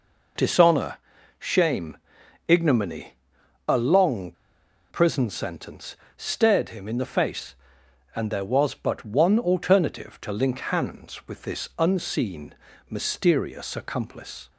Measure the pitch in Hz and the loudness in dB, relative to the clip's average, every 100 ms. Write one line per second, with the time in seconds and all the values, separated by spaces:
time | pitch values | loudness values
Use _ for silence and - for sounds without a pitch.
0 | _ _ _ - 139 - 170 156 76 - | _ _ _ -2 0 6 6 6 -2 -10
1 | _ _ - _ - - 165 117 80 - | _ _ -20 _ -2 2 2 0 -4 -12
2 | _ _ - _ - 175 165 120 98 78 | _ _ -20 _ 2 4 6 2 0 -6
3 | - _ _ _ _ _ - 131 123 190 | -12 _ _ _ _ _ -2 0 4 4
4 | 180 110 87 - _ _ _ _ _ - | 4 0 -6 -12 _ _ _ _ _ 0
5 | 170 - 117 - 95 82 - 80 - - | 2 2 -2 -2 -6 -6 -12 -14 -16 -18
6 | - - - - 226 190 113 104 98 120 | -20 -12 -8 2 4 4 0 -8 -6 -4
7 | 127 - 131 - - - _ _ _ _ | -2 -2 -2 -4 -12 -18 _ _ _ _
8 | _ - 110 101 98 131 147 - 123 - | _ -4 -2 -2 0 2 0 -2 -4 -4
9 | 107 113 175 214 180 185 - 190 165 - | -2 2 4 4 2 0 4 4 4 -4
10 | - - - 101 131 127 - 180 139 - | -14 -12 -6 -2 -2 -2 -4 -2 -2 -6
11 | - - - - - - - - 165 190 | -16 -16 -12 -10 -8 -8 -8 -2 0 0
12 | - - 110 80 71 - - - _ 104 | -2 -2 -4 -6 -12 -16 -20 -20 _ -6
13 | - - 180 151 78 71 - - - 127 | -4 0 2 2 -2 -8 -8 -8 -6 -6
14 | 110 - - - - | -6 -10 -14 -16 -16